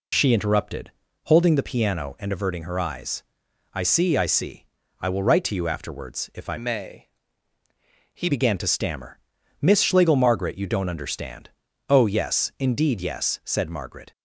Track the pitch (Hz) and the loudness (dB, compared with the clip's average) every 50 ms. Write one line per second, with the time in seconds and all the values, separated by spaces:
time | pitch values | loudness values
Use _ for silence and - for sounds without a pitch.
0 | _ _ - - - 135 120 107 101 104 104 104 - - - 64 - - _ _ | _ _ -2 0 4 4 4 4 4 2 2 2 0 -2 -8 -10 -10 -12 _ _
1 | _ _ _ _ _ - 156 170 165 175 156 143 - - - 120 110 104 95 82 | _ _ _ _ _ 6 6 6 6 6 4 2 0 -2 -2 0 0 2 0 -2
2 | 73 69 69 - 101 98 98 90 101 95 87 85 80 87 90 92 90 80 67 64 | -4 -6 -8 -6 -4 -4 -2 -2 -2 -2 -2 -4 -6 -4 -2 -2 -2 -2 -4 -8
3 | - - - - _ _ _ _ _ _ _ _ _ _ _ 98 92 - - - | -8 -8 -10 -10 _ _ _ _ _ _ _ _ _ _ _ -4 -2 0 2 2
4 | 180 185 151 107 90 85 - - 92 71 57 - _ _ _ _ _ _ _ _ | 2 2 2 2 2 0 0 -2 -4 -6 -10 -14 _ _ _ _ _ _ _ _
5 | - 92 92 98 95 110 143 185 - - 107 90 85 82 78 - - 85 73 69 | -4 -2 -2 0 4 4 4 4 2 -2 -2 -2 -2 -2 -4 -4 -6 -10 -10 -10
6 | 67 62 - - - - _ - 80 - 82 76 120 120 117 107 95 - - - | -10 -10 -8 -10 -10 -10 _ -12 -8 -8 -8 -6 -4 -4 -4 -6 -6 -10 -16 -20
7 | _ _ _ _ _ _ _ _ _ _ _ _ _ _ _ _ _ _ _ _ | _ _ _ _ _ _ _ _ _ _ _ _ _ _ _ _ _ _ _ _
8 | _ _ _ - - 175 151 117 127 117 101 92 - 92 - - 113 90 76 69 | _ _ _ -4 -2 -2 0 2 2 0 2 0 -2 -2 -2 -2 -2 -4 -4 -6
9 | 60 - - _ _ _ _ _ _ _ _ _ - 160 208 196 - - - 180 | -10 -16 -18 _ _ _ _ _ _ _ _ _ 4 4 4 4 2 2 4 4
10 | 180 165 151 131 127 120 117 90 90 82 - 90 98 90 - 98 98 90 87 76 | 4 6 4 4 4 4 2 2 0 -4 -2 -4 -4 -2 -2 -2 -2 -2 -4 -6
11 | 73 - - - 76 64 58 58 - - _ _ _ _ _ _ _ - 143 135 | -6 -8 -8 -8 -8 -10 -10 -14 -18 -20 _ _ _ _ _ _ _ 4 4 4
12 | 120 104 95 104 80 - - - - - _ _ 135 131 120 110 156 151 120 92 | 4 4 2 -2 -2 -2 -2 -4 -4 -4 _ _ -2 0 2 2 2 0 0 0
13 | 87 80 65 55 - - - - _ - - - 87 80 82 76 65 62 - 71 | -2 -6 -4 -4 -4 -6 -6 -6 _ -4 -2 -2 -2 -2 -4 -8 -8 -8 -12 -16
14 | - - _ _ | -18 -18 _ _